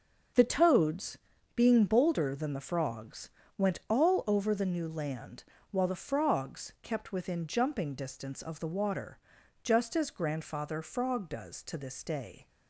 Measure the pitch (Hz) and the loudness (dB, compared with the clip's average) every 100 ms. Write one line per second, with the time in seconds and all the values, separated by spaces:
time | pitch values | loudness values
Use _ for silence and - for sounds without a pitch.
0 | _ _ _ - 240 - 339 254 156 165 | _ _ _ 4 4 6 6 8 4 -2
1 | - - _ _ _ - 240 240 202 220 | -10 -14 _ _ _ 2 6 6 6 4
2 | 311 254 139 139 151 139 - 175 143 113 | 4 2 -2 -2 -4 -6 -4 -2 -2 -4
3 | 110 - - _ _ - 190 - _ 233 | -12 -16 -18 _ _ 0 0 0 _ 2
4 | 339 381 - 208 202 202 190 175 165 160 | 4 2 2 0 0 0 0 -2 -4 -4
5 | 147 123 - - - _ _ 190 180 180 | -4 -6 -10 -16 -20 _ _ -2 0 -2
6 | - 277 311 160 135 - - _ - 220 | -2 0 2 0 -2 -10 -16 _ -6 -6
7 | - 185 180 170 160 - 262 269 151 135 | -4 -6 -4 -4 -2 0 0 0 -4 -4
8 | 131 - 135 135 - 151 160 185 208 170 | -8 -8 -10 -8 -10 -6 -6 -2 -2 -4
9 | 107 - _ - _ _ - 226 - 330 | -8 -16 _ -20 _ _ 2 2 2 -2
10 | 302 - 160 160 - 147 147 156 160 - | -2 -2 -2 -2 -6 -6 -4 -6 -6 -4
11 | 254 247 170 113 92 - - 151 135 - | -2 -2 -4 -10 -10 -12 -10 -8 -8 -10
12 | - 151 104 - _ _ | -6 -6 -6 -14 _ _